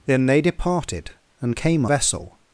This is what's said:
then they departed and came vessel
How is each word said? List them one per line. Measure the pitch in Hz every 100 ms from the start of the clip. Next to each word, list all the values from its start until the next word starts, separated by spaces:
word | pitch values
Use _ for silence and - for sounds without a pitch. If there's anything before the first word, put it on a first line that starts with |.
then | - 131
they | 131 143
departed | 165 - 175 180 - 85 - - _ _
and | 120
came | 117 160 165
vessel | 113 139 - 87 - _ _